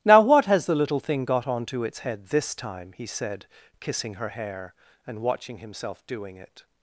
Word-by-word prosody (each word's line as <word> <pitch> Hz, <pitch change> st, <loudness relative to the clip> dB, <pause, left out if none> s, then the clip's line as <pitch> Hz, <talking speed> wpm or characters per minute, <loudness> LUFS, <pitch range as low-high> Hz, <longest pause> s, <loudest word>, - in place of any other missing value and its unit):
'Now 215 Hz, 0 st, +12 dB
what 285 Hz, +4 st, +7 dB
has 195 Hz, -4 st, +4 dB
the 170 Hz, -, +2 dB
little 150 Hz, -1 st, +1 dB
thing 135 Hz, -3 st, -2 dB
got 125 Hz, -1 st, 0 dB
onto 120 Hz, 0 st, -3 dB
its 110 Hz, -, -5 dB
head 105 Hz, -7 st, -7 dB
this 150 Hz, +3 st, 0 dB
time?' 90 Hz, 0 st, -10 dB
he 120 Hz, -, -10 dB
said, 100 Hz, -2 st, -6 dB, 0.3 s
kissing 110 Hz, -4 st, -4 dB
her 110 Hz, -1 st, -6 dB
hair, 100 Hz, -4 st, -9 dB, 0.3 s
and 110 Hz, -, -10 dB
watching 125 Hz, 0 st, -3 dB
himself 100 Hz, -4 st, -10 dB
doing 100 Hz, -7 st, -9 dB
it. 95 Hz, -, -20 dB
120 Hz, 195 wpm, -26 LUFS, 100-140 Hz, 0.3 s, Now